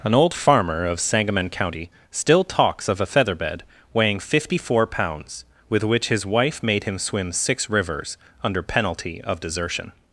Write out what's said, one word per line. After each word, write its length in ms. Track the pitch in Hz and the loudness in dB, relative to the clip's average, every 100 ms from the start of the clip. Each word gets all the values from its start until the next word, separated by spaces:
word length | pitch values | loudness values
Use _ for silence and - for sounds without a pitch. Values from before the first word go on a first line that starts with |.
An 120 | 110 | 4
old 180 | 120 170 | 4 4
farmer 500 | - - 135 87 80 87 | 4 4 4 4 0 0
of 120 | 87 | 0
Sangamon 500 | - 110 104 101 90 | 0 2 2 0 -2
County 420 | - 92 82 82 _ _ | -2 -4 -4 -12 _ _
still 340 | - - 170 | -4 4 4
talks 440 | 190 - 117 - - | 4 2 2 2 -4
of 120 | 95 | -2
a 60 | |
featherbed 560 | 98 143 110 85 80 87 - - _ | 2 2 2 -2 -6 -6 -14 -20 _
weighing 260 | 113 110 98 | 2 2 0
fifty 380 | - 151 - 175 | 0 -2 0 -6
four 300 | - 117 113 | 0 2 2
pounds 580 | - 92 76 - - - _ _ | 0 -2 -4 -12 -16 -18 _ _
with 140 | 107 | -2
which 240 | 107 117 - | 2 0 0
his 180 | 110 | -2
wife 380 | 98 110 135 - | 2 2 2 -2
made 220 | 113 101 | -2 0
him 140 | 107 95 | -2 -6
swim 360 | - 107 90 | -4 -4 -4
six 360 | 85 - 131 - | -4 -2 -2 0
rivers 480 | 107 90 76 - - - _ | 0 0 -6 -8 -16 -20 _
under 220 | 113 92 | -2 -2
penalty 580 | 85 117 101 82 90 82 | 0 0 0 -4 -8 -8
of 200 | - 87 | -6 -4
desertion. 500 | 85 85 85 - 85 _ _ | -4 -4 -4 -6 -10 _ _